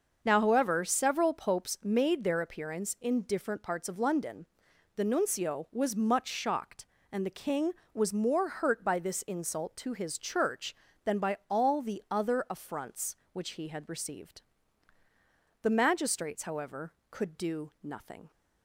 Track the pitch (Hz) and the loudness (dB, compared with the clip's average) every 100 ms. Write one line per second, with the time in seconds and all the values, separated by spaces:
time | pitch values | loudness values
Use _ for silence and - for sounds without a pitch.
0 | _ _ 226 208 214 240 233 165 180 - | _ _ 4 6 8 6 6 2 2 2
1 | 269 285 330 311 - 180 - - 202 226 | 2 4 2 2 0 0 0 -6 2 4
2 | 285 339 190 170 165 - 156 160 202 - | 4 2 2 0 -2 -6 -6 -6 -6 -4
3 | 240 247 190 196 - 208 - 170 - 180 | 0 -2 0 -4 -2 -6 -4 -6 -6 0
4 | 247 311 120 101 - _ _ _ _ - | 2 2 -2 -10 -16 _ _ _ _ -2
5 | 208 269 403 - 170 143 170 226 269 214 | 2 2 2 0 -2 -2 -6 -2 0 2
6 | 220 254 - - 233 170 - - - _ | 2 2 0 -4 0 -2 -4 -18 -20 _
7 | _ 202 190 - - 285 320 349 _ - | _ -4 -4 -4 -2 2 0 -2 _ 0
8 | 208 208 220 311 370 - 302 226 196 180 | 0 2 4 4 0 0 0 2 0 0
9 | 180 185 - 175 165 156 160 - 254 214 | 0 -4 -6 -4 -4 -4 -6 -8 -8 -4
10 | 196 - - 359 294 127 - - _ _ | -6 -6 -4 0 0 -2 -12 -12 _ _
11 | - 208 196 202 _ 208 262 294 233 196 | -2 0 0 -2 _ 2 2 2 -2 -8
12 | _ 208 214 247 - 185 - 156 127 - | _ -2 2 0 -2 -10 -8 -8 -8 -8
13 | - - _ 185 170 - 156 156 151 160 | -8 -8 _ -8 -8 -8 -8 -8 -8 -8
14 | - 127 - - _ _ _ _ _ _ | -8 -10 -14 -20 _ _ _ _ _ _
15 | _ _ _ _ _ _ 220 220 254 349 | _ _ _ _ _ _ 2 4 4 4
16 | 277 - 160 147 - 156 139 135 165 _ | 0 -2 -4 -6 -6 -6 -6 -10 -10 _
17 | _ - 190 156 170 160 151 _ 147 139 | _ -6 -6 -2 -2 -2 -6 _ -10 -10
18 | - - 160 _ _ _ | -12 -18 -18 _ _ _